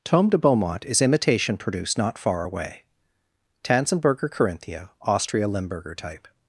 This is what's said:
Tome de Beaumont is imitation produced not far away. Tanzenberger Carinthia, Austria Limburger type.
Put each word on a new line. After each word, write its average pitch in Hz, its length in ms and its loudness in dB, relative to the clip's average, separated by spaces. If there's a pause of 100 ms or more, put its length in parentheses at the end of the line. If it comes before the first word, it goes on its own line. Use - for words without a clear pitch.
Tome 190 260 4
de 202 80 4
Beaumont 110 480 2
is 131 160 0
imitation 127 560 2
produced 90 400 -4
not 107 200 -2
far 87 280 -2
away. 90 400 -8 (800)
Tanzenberger 147 640 0
Carinthia, 87 600 -2 (120)
Austria 104 460 0
Limburger 90 460 -6
type. - 340 -14 (200)